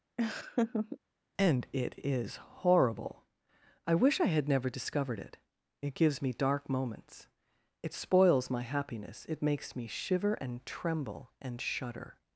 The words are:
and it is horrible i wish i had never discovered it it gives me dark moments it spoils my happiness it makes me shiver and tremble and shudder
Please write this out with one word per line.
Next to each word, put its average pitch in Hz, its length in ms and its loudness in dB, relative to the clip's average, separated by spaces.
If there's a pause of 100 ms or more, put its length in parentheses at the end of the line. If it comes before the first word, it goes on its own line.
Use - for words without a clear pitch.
(1400)
and 151 340 4
it 127 260 -2
is 127 380 -2
horrible - 880 0 (600)
i 170 80 4
wish 247 260 4
i 349 60 4
had 156 220 2
never 131 220 2
discovered 135 480 -4
it - 180 -12 (460)
it 143 100 -2
gives 156 300 2
me 131 100 0
dark 139 380 0
moments 131 580 -4 (540)
it 165 100 -6
spoils 180 560 4
my 120 140 -2
happiness 120 680 -6
it 156 140 -4
makes 147 340 -2
me 120 100 -6
shiver 185 460 -2
and 123 320 -6
tremble 147 640 -4 (140)
and 123 180 -6
shudder - 560 -8 (180)